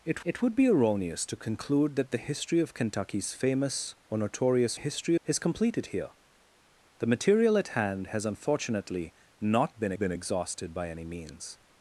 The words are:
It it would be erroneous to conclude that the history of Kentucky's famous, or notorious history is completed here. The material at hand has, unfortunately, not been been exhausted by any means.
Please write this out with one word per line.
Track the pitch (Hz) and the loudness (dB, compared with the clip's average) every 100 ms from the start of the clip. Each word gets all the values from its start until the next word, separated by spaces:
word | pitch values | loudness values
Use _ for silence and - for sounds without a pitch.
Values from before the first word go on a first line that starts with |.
It | - 156 | -4 -4
it | 175 - | -4 0
would | 247 | 0
be | 226 262 | 4 6
erroneous | 175 117 104 87 80 - | 6 6 4 0 -4 -6
to | - | -6
conclude | - 107 - 143 151 | -4 -6 0 2 2
that | 135 127 | 0 -2
the | 120 | -4
history | - 151 - 170 | -4 -8 0 0
of | 156 | 0
Kentucky's | - 117 107 95 104 - | 0 -2 -2 -4 -4 -6
famous, | - 131 131 139 - - - _ | -2 0 2 0 -4 -8 -14 _
or | 110 | -2
notorious | 104 - 127 127 120 | -2 0 2 4 2
history | - 147 - - 170 | 0 -6 -6 0 0
is | - 147 | 0 0
completed | 175 165 233 - - | 0 0 0 0 -4
here. | 92 71 - _ _ _ _ _ _ _ _ | -6 -6 -12 _ _ _ _ _ _ _ _
The | 117 | 0
material | 120 - 214 226 214 | 2 4 6 6 4
at | - | 2
hand | - 101 98 95 | 0 0 -2 -4
has, | 110 | -4
unfortunately, | 104 101 - 147 - 107 - 90 80 _ _ _ | -2 -2 -2 0 0 -4 -2 -6 -6 _ _ _
not | 107 113 147 - | 2 2 2 -2
been | 104 92 | -4 0
been | 98 | -2
exhausted | 87 - 92 87 - 87 | -2 -2 -2 -2 -6 -8
by | 85 87 | -6 -6
any | 82 | -8
means. | 82 85 80 - - - _ _ | -8 -10 -12 -14 -16 -16 _ _